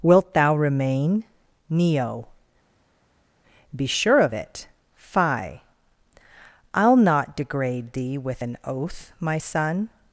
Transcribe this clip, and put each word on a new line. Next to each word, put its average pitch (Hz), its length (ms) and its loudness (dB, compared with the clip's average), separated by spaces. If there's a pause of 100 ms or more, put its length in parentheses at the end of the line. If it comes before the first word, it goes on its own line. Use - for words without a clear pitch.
Wilt 180 300 4
thou 151 220 4
remain? 143 680 0 (440)
Neo. 143 600 0 (1500)
Be 135 120 -4
sure 254 320 2
of 131 160 2
it. - 340 -12 (300)
Phi. 123 640 -4 (1120)
I'll 233 220 4
not 160 400 2
degrade 127 560 -6
thee 131 240 -6
with 131 260 -8
an 120 240 -8
oath, 135 560 -8
my 160 180 -4
son. 165 520 -4 (240)